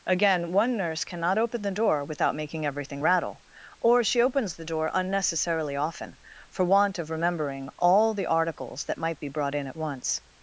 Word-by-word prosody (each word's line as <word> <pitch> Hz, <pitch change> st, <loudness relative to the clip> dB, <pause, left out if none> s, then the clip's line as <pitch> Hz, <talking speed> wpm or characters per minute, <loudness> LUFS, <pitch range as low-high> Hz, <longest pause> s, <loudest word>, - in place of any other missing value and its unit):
Again, 185 Hz, -2 st, +3 dB
one 225 Hz, +6 st, +2 dB
nurse 165 Hz, -5 st, -2 dB
cannot 175 Hz, +2 st, -1 dB
open 235 Hz, +1 st, 0 dB
the 200 Hz, -, -2 dB
door 190 Hz, -7 st, +1 dB
without 150 Hz, +1 st, 0 dB
making 155 Hz, +1 st, -5 dB
everything 145 Hz, 0 st, -5 dB
rattle. 180 Hz, +4 st, +1 dB, 0.4 s
Or 240 Hz, 0 st, +5 dB
she 235 Hz, +3 st, +3 dB
opens 245 Hz, -, +1 dB
the 165 Hz, -, -11 dB
door 160 Hz, -1 st, -2 dB
unnecessarily 170 Hz, -5 st, 0 dB
often, 155 Hz, +4 st, -4 dB, 0.3 s
for 185 Hz, -, 0 dB
want 195 Hz, 0 st, +3 dB
of 160 Hz, -1 st, -5 dB
remembering 155 Hz, -5 st, -2 dB
all 205 Hz, +5 st, +4 dB
the 195 Hz, -4 st, -2 dB
articles 165 Hz, -5 st, -1 dB
that -, -, -3 dB
might 165 Hz, -2 st, -3 dB
be 145 Hz, -, -7 dB
brought 140 Hz, 0 st, -3 dB
in 145 Hz, -1 st, -2 dB
at 130 Hz, -, -9 dB
once. 150 Hz, -5 st, -3 dB
165 Hz, 185 wpm, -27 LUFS, 150-195 Hz, 0.4 s, Or